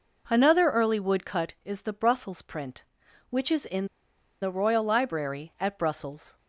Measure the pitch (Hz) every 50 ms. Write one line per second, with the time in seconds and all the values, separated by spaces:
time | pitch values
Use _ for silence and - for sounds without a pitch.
0 | _ _ _ _ _ - 233 233 254 294 330 359 359 311 - 226 226 220 220 214
1 | 190 190 190 190 - - - 180 165 - - _ _ 185 202 190 _ 220 202 _
2 | 226 233 254 247 - 202 180 - - - - 160 143 131 - - _ _ _ _
3 | _ _ - - _ _ - 254 262 - 320 294 - - 180 190 196 196 _ _
4 | _ _ _ _ _ _ _ _ 196 190 180 185 202 220 233 226 220 214 214 240
5 | 262 247 165 156 147 139 139 139 156 165 _ _ 185 202 202 _ 170 156 151 -
6 | - 139 143 151 - - - _ _